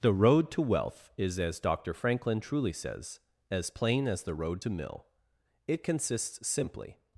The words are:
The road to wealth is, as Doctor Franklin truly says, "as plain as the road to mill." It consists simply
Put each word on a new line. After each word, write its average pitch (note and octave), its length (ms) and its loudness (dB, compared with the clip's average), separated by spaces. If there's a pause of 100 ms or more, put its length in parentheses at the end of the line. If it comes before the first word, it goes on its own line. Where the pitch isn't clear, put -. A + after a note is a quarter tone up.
The A2+ 120 6
road C3+ 380 6
to E3 120 0
wealth F#2+ 520 0
is, F#2 240 -2
as E2+ 200 0
Doctor E2 340 0
Franklin A#2+ 460 0
truly B2 340 -2
says, - 460 -10 (320)
"as F#2 180 -2
plain B2+ 400 0
as G2 160 -2
the E2+ 120 -4
road D#2+ 300 -2
to A#2 80 -2
mill." E2+ 360 -6 (640)
It D#3+ 160 -2
consists - 640 -4
simply - 500 -6 (200)